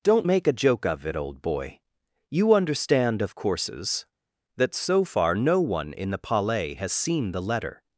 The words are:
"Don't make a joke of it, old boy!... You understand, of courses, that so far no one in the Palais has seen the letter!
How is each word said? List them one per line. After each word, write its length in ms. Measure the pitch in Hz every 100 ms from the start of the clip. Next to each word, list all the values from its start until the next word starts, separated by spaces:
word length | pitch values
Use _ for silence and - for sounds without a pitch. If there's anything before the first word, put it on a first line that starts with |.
"Don't 240 | 208 226
make 220 | 175 185 165
a 60 |
joke 340 | 131 135 120 92
of 180 | 78
it, 120 | 76 73
old 260 | 71 67
boy!... 380 | 85 71 67 - _ _ _ _ _
You 220 | 156 220
understand, 680 | 208 175 143 - 135 123 107
of 120 | 101
courses, 720 | - 104 87 - 65 95 - - _ _ _ _ -
that 180 | 127
so 300 | - - 190
far 320 | 185 - 85
no 260 | 95 135 185
one 320 | 147 85 73
in 180 | - 95
the 80 | 95
Palais 560 | - 110 101 113 78
has 180 | 73 95
seen 400 | - - 165 107
the 100 | 90
letter! 420 | 95 113 82 - _